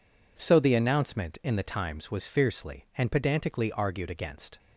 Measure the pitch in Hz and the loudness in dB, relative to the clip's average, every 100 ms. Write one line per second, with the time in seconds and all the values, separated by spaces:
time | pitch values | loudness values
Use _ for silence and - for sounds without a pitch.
0 | _ _ _ - - 165 139 117 120 143 | _ _ _ -10 4 6 6 4 4 2
1 | 139 - 85 - 131 104 - 107 85 78 | 0 -2 -6 -6 -2 -2 -2 -4 -4 -6
2 | - 101 - - 131 - 78 - _ - | -6 -6 -2 2 2 0 -10 -14 _ -4
3 | 120 143 135 151 156 - 110 - 101 92 | 0 2 2 0 -2 -2 -2 0 -2 -2
4 | 85 90 82 71 - - _ | -6 -6 -8 -8 -12 -12 _